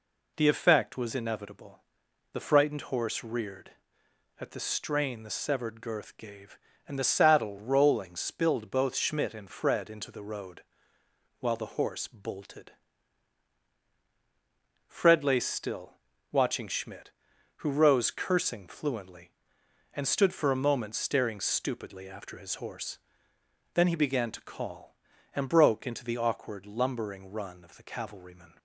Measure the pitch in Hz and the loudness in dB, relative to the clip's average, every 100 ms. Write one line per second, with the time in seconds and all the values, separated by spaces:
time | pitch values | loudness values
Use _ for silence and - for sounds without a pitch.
0 | _ _ _ - 151 - - 147 107 - | _ _ _ 2 4 6 6 6 4 -6
1 | 120 123 117 107 101 95 107 95 _ _ | -4 -4 -4 -6 -8 -14 -18 -20 _ _
2 | _ _ _ 131 - 147 147 147 - 127 | _ _ _ -10 6 6 6 -2 -4 -2
3 | 117 - 113 117 104 95 - - _ _ | -2 -4 -4 -4 -4 -10 -18 -20 _ _
4 | _ _ _ _ 123 131 - - - 147 | _ _ _ _ -10 -8 -6 -6 -2 -2
5 | 143 113 110 - - 135 117 113 113 107 | -2 -6 -8 -8 -2 -2 -2 -6 -6 -6
6 | 101 - 104 101 98 - _ _ - 139 | -8 -16 -16 -16 -20 -20 _ _ -8 -4
7 | 131 - 160 151 110 101 110 139 147 120 | -2 6 6 6 4 -6 2 6 6 4
8 | 92 87 - - 165 131 101 131 135 - | -2 -10 -10 0 2 2 0 0 0 -2
9 | - 151 117 110 101 - 147 113 95 107 | -4 -2 -2 -4 -14 -2 0 0 -2 -10
10 | 104 104 104 104 95 85 _ _ _ _ | -10 -10 -8 -8 -8 -14 _ _ _ _
11 | _ _ _ _ 123 113 110 - 123 92 | _ _ _ _ -2 -2 -4 -2 -2 -2
12 | - 107 107 98 202 107 92 - _ _ | -10 -8 -8 -8 -12 -18 -18 -20 _ _
13 | _ _ _ _ _ _ _ _ _ _ | _ _ _ _ _ _ _ _ _ _
14 | _ _ _ _ _ _ _ _ _ - | _ _ _ _ _ _ _ _ _ 4
15 | 170 165 143 131 - - 131 101 90 _ | 6 6 4 2 0 -4 -4 -6 -8 _
16 | _ _ _ 143 127 - 107 - - 92 | _ _ _ 0 2 0 -6 -8 -8 -14
17 | - _ _ _ _ _ 151 139 156 131 | -16 _ _ _ _ _ -4 6 6 6
18 | 113 - - 180 - 110 92 - 151 113 | 2 -4 0 0 0 -8 -14 -6 -4 -4
19 | 92 87 90 _ _ _ _ _ _ - | -8 -18 -20 _ _ _ _ _ _ -6
20 | 143 - 190 - 143 131 143 139 107 - | -4 2 2 4 2 2 2 0 -2 -6
21 | - 139 123 104 - - - 123 98 95 | 0 0 0 -2 -4 -4 -4 -6 -8 -10
22 | 95 95 - 95 98 - 113 92 - - | -12 -12 -12 -14 -10 -8 -8 -8 -10 -12
23 | _ _ _ _ _ _ _ - 180 165 | _ _ _ _ _ _ _ 2 2 4
24 | 139 127 117 - - - 110 87 - _ | 2 2 -2 -6 -16 -8 -8 -8 -16 _
25 | _ _ _ - 135 165 143 107 127 113 | _ _ _ -6 4 8 8 6 -4 -6
26 | 117 117 117 110 - 101 101 107 131 123 | -4 0 0 -2 -8 -10 -8 -2 0 0
27 | 107 98 95 107 95 90 87 - - - | -4 -6 -8 -8 -8 -12 -20 -20 -12 -8
28 | 110 101 90 90 87 - | -8 -10 -16 -18 -20 -20